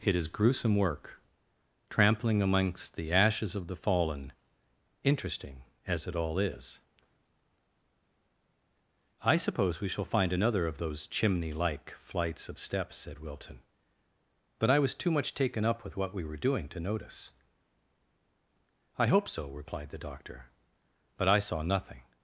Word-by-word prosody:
It 100 -4 +3
is 85 -3 0
gruesome 110 +4 +3
work 100 -4 -1 0.7
trampling 105 +1 +4
amongst 95 -2 +1
the 80 +1 -5
ashes 105 0 +5
of 95 -4 -5
the 95 - -6
fallen, 80 -8 -1 0.7
interesting 100 - -1 0.2
as 85 -1 -2
it 90 - -5
all 80 +1 -1
is." 100 -1 -2 2.4
"I - - +5
suppose 90 -4 0
we 100 - -2
shall 95 +1 -4
find 95 -5 +3
another 95 -1 +2
of 80 -4 -5
those 80 -2 -3
chimney 90 -8 0
like 80 -2 -2
flights 85 -2 -4
of - - -10
steps," - - -2
said 70 - -3
Wilton; 75 -2 -12 1.0
"but - - +4
I 145 - +6
was 140 -2 +3
too 175 - 0
much 145 -5 0
taken 130 -5 0
up 115 +1 0
with - - -11
what 95 0 -3
we 95 - -4
were 75 +9 -3
doing 130 - 0
to 90 - -9
notice." 100 +5 -5 1.6
"I - - +4
hope - - +4
so," 75 -4 -3
replied 75 +1 -9
the - - -11
doctor, 65 -1 -12 0.7
"but 95 - +1
I 100 +2 +7
saw 90 -6 -1
nothing. 85 -8 -2
90 Hz, 150 wpm, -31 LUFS, 80-105 Hz, 2.4 s, I